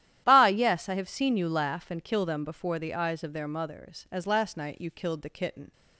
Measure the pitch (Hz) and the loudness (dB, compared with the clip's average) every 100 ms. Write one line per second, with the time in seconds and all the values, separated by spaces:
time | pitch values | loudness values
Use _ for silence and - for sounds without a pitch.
0 | _ _ - 269 226 202 240 175 - 190 | _ _ 8 8 8 6 2 2 -2 -4
1 | 190 - 269 226 170 160 147 156 - 170 | -6 -2 0 2 2 0 -2 -4 -8 -10
2 | - 214 175 151 151 160 180 165 156 - | -4 -2 0 -4 -6 -6 -6 -4 -4 -4
3 | 170 165 156 151 147 156 160 - - - | -4 -4 -6 -6 -6 -4 -6 -8 -16 -18
4 | - 180 180 214 214 - 147 - 165 - | -8 -6 0 0 0 -4 -8 -8 -10 -6
5 | 175 160 147 - 180 - 147 _ _ | -6 -6 -10 -6 -8 -8 -20 _ _